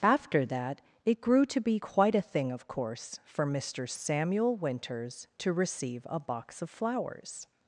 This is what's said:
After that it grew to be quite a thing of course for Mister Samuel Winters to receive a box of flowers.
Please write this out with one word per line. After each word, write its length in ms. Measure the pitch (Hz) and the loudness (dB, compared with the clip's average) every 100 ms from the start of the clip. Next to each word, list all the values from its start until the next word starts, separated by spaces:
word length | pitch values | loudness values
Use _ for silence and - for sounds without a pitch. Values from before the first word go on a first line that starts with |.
After 420 | 196 285 - 156 120 | 6 4 4 2 2
that 340 | 127 123 143 _ _ | -2 -4 -6 _ _
it 160 | - 233 | 0 0
grew 280 | 233 262 277 | 4 4 4
to 120 | 269 | 2
be 200 | 226 214 | 0 0
quite 380 | - - 202 | 0 4 4
a 60 | 208 | 4
thing 300 | - 151 131 | 2 -2 0
of 160 | 123 - | -4 -6
course 520 | - 117 120 - - | -4 -4 -6 -12 -16
for 200 | - - | -8 -2
Mister 420 | 143 139 - - 127 | 0 0 -4 -6 -6
Samuel 680 | - - 147 165 202 233 | -6 -2 0 0 2 0
Winters 720 | 226 156 127 - 120 120 - - - | 0 -2 -2 -4 -6 -6 -10 -18 -4
to 140 | 190 | 0
receive 540 | 170 180 - 127 120 - | 2 0 -2 -6 -6 -6
a 120 | 160 | -6
box 420 | 143 117 - - | -4 -6 -8 -10
of 80 | 165 | -10
flowers. 800 | - 226 247 170 - - - - _ | -4 -2 -2 -4 -8 -14 -16 -18 _